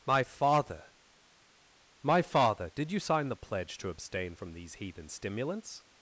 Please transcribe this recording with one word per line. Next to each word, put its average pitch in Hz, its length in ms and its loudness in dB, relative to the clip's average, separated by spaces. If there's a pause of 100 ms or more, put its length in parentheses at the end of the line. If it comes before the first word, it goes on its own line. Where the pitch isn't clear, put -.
"My 131 180 4
father! 139 720 2 (1080)
my 160 220 6
father! 107 500 4
did 151 180 -4
you 208 80 0
sign 151 300 0
the 120 60 -2
pledge - 420 -6
to 98 120 -6
abstain 90 460 -6
from 85 200 -12
these 85 220 -12
heathen 87 340 -12
stimulants?" 131 760 -6 (180)